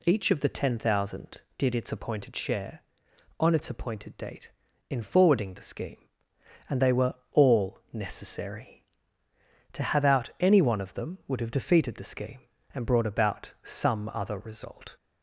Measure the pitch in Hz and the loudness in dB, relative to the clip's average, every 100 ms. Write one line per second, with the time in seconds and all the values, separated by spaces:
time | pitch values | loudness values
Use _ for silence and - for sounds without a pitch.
0 | - 208 - 151 131 - 135 117 117 104 | 2 0 2 0 0 0 -2 0 0 0
1 | 101 - - - _ - 131 120 - 104 | 0 -6 -12 -20 _ -2 0 0 -4 -6
2 | - 107 107 - - 110 98 - _ _ | -4 -6 -6 -8 -4 -4 -4 -12 _ _
3 | _ _ _ _ 165 165 - 120 - 107 | _ _ _ _ 2 2 -2 -6 -6 -8
4 | - - 107 - - _ _ _ _ 131 | -10 -10 -10 -10 -18 _ _ _ _ -6
5 | 104 180 180 123 95 92 - - 87 - | 0 4 6 4 0 -8 -10 -8 -8 -10
6 | _ _ _ _ _ - - 131 131 127 | _ _ _ _ _ -20 -4 2 2 4
7 | 127 - _ - 139 113 95 - _ 113 | 0 -2 _ 6 6 6 2 -8 _ -8
8 | 98 - - - 95 107 123 - _ _ | -4 -2 -2 -2 -6 -10 -14 -20 _ _
9 | _ _ _ _ _ _ _ - 131 151 | _ _ _ _ _ _ _ -6 -2 2
10 | 139 135 - _ 185 202 135 107 95 - | 4 2 0 _ 4 6 6 0 -4 -6
11 | 127 190 - 120 117 131 - 175 127 - | -8 -10 -6 -4 -2 -4 2 2 2 -8
12 | - - 104 127 _ _ _ - 120 120 | -10 -10 -10 -12 _ _ _ -8 0 0
13 | 110 107 107 - - _ - - 139 107 | 2 0 0 0 -14 _ -8 -2 0 0
14 | 107 113 101 101 110 110 - - - - | -4 -6 -6 -6 -8 -14 -14 -16 -20 -20
15 | _ _ | _ _